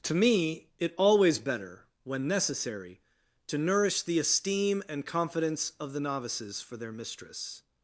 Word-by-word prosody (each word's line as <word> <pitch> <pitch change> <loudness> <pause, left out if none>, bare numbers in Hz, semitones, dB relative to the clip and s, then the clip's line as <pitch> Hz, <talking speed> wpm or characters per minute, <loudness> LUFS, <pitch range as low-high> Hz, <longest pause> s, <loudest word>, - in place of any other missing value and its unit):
To - - -1
me 175 -5 +3
it 170 -1 -2
always 195 -4 +7
better, 100 -9 -6 0.2
when 135 +1 -4
necessary, 125 - -2 0.5
to 150 - -3
nourish 190 +4 +3
the 170 -1 -1
esteem 195 +5 +2
and 145 -2 -7
confidence 165 -2 -1
of 145 -2 -8
the 145 - -5
novices 120 -7 -4
for 120 - -13
their 115 -1 -10
Mistress. 115 0 -9
155 Hz, 145 wpm, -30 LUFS, 130-185 Hz, 0.5 s, always